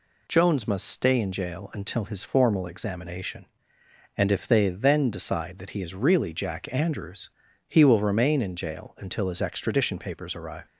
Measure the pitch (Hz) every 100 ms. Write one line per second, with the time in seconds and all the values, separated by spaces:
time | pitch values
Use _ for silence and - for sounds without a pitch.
0 | _ _ _ 165 175 143 - 98 - -
1 | 127 131 98 95 90 87 101 104 98 117
2 | 98 98 - 135 123 98 90 87 104 90
3 | 87 90 92 98 - _ _ _ _ _
4 | _ - 101 98 - 113 98 92 135 151
5 | 135 98 - 87 82 92 95 104 85 92
6 | 131 180 95 80 92 82 - 127 170 120
7 | 80 92 - _ _ _ _ 160 143 110
8 | 104 101 135 151 98 87 82 82 92 -
9 | 95 - 95 87 90 - - 123 - 90
10 | 101 82 87 - 82 78 -